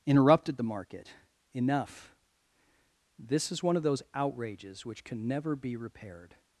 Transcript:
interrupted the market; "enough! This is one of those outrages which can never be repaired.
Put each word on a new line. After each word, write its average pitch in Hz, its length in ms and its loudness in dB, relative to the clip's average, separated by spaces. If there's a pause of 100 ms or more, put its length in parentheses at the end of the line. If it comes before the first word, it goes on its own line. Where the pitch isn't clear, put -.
interrupted 143 520 6
the 123 60 -2
market; 104 500 -8 (400)
"enough! 131 600 -2 (1040)
This 131 320 -2
is 170 100 -6
one 175 160 2
of 160 60 -2
those 143 200 0 (100)
outrages 117 720 -6
which 113 180 -10
can 113 240 -6
never 147 280 -2
be 127 200 -8
repaired. 98 600 -14 (240)